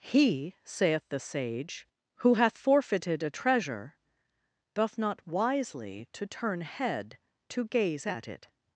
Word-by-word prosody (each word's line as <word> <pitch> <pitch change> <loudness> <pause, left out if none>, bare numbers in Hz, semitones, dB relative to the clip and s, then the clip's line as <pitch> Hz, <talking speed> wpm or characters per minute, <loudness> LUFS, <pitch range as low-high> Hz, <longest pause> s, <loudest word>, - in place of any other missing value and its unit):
He, 195 - +4
saith 155 -5 +1
the 140 - -3
sage, 135 +2 -6 0.3
who 245 0 +6
hath 230 -1 +4
forfeited 200 - +3
a 155 - -1
treasure, 155 - 0 0.7
doth 220 +1 0
not 210 -4 -2
wisely 165 - -2
to 205 - -6
turn 200 -3 -4
head 245 - -4 0.3
to 245 -2 -3
gaze 190 - 0
at - - -4
it." - - -13
195 Hz, 130 wpm, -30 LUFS, 150-240 Hz, 0.7 s, who